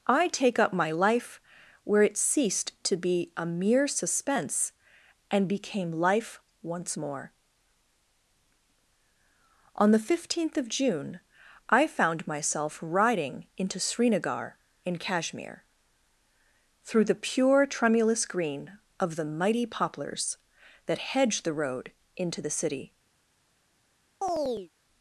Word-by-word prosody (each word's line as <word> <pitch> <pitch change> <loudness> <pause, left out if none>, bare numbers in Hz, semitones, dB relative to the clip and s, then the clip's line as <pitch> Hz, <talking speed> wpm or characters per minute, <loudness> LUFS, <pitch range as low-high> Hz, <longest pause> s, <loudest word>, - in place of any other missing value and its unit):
I 345 - +5
take 255 -6 +2
up 215 -4 +4
my 165 -3 +1
life 205 +9 +1 0.4
where 210 +1 +5
it 205 0 +2
ceased 200 - +2
to 195 - +2
be 180 -1 -1
a - - -3
mere 205 +12 +2
suspense 275 - 0 0.6
and 200 -1 +2
became 195 -2 -4
life 185 +7 +1 0.2
once 170 +2 -6
more. - - -8 2.4
On 210 +1 +6
the 220 - +7
fifteenth 325 +3 -2
of 270 -6 -1
June, 255 +3 -2 0.5
I - - +7
found 165 - 0
myself 150 0 -2
riding 200 +8 +1
into 190 -1 -4
Srinagar 235 -2 0 0.3
in 180 -1 -4
Kashmir, 170 -1 -5 1.2
through 220 -3 +3
the 200 -3 +2
pure 265 +6 +4
tremulous 230 -3 +3
green 175 +3 -6 0.2
of 175 -4 -2
the 165 -2 -4
mighty 195 +10 0
poplars - - -3 0.5
that - - -1
hedge 265 -7 +1
the 165 -2 -2
road 135 -5 -5 0.2
into 175 -3 -5
the 150 - -5
city. 150 -5 -3
200 Hz, 115 wpm, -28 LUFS, 170-235 Hz, 2.4 s, the